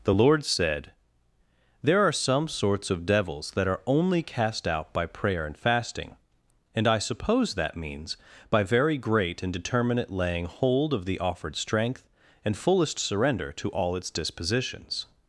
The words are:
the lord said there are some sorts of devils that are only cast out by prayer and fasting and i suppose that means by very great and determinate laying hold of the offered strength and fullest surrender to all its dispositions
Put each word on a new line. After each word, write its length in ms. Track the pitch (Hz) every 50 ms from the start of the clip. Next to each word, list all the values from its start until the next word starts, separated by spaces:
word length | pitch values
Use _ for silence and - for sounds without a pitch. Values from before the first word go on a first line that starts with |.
| _
the 100 | -
lord 340 | 98 98 113 139 156 151 147
said 460 | - - - 90 80 76 73 - - - _ _ _ _ _ _ _ _ _ _ _ _ _ _ _ _ _
there 240 | - 135 175 202 208
are 60 | 175
some 360 | 139 - - - 127 139 160
sorts 420 | 160 - - - 101 101 98 - -
of 160 | 92 85 85
devils 460 | 90 101 107 98 87 71 73 - -
that 160 | - 104 95
are 140 | 92 92 - -
only 360 | - 135 151 175 190 180 170
cast 460 | 160 - - - 110 110 110 - -
out 240 | 92 80 78 78 -
by 140 | _ 87 85
prayer 400 | 85 - - - 104 95 85 78
and 120 | 76 78
fasting 580 | - - 120 120 120 113 - - 82 76 76 - _ _ _ _ _ _ _ _ _ _ _ _
and 120 | 113 110
i 100 | 113 110
suppose 560 | 107 - - 127 - - - 220 262 240 - -
that 240 | 92 80 76 -
means 400 | 82 80 76 69 73 78 - - _ - - - - - _
by 140 | - 107 101
very 340 | 90 120 120 139 160 156
great 440 | 135 - 113 110 110 95 85 85 -
and 100 | - 92
determinate 600 | 90 90 85 - - 120 120 120 120 120 - -
laying 340 | 98 92 90 87 87 85 85
hold 480 | 85 - - 135 127 127 131 151 156 147
of 120 | 104 90
the 140 | 95 92 -
offered 360 | 87 90 87 - - 78 76
strength 520 | - - - - 107 113 120 127 - _ _ _ _ _ _ _ _ _
and 120 | 110 101
fullest 440 | - - 175 185 190 156 147 - -
surrender 520 | - - 104 98 120 143 127 90 76 69 76
to 160 | - - 104
all 260 | - - 90 90 90
its 140 | 92 - -
dispositions 960 | _ - 80 - - - 82 82 110 127 123 - - - 101 - - - - _ _ _ _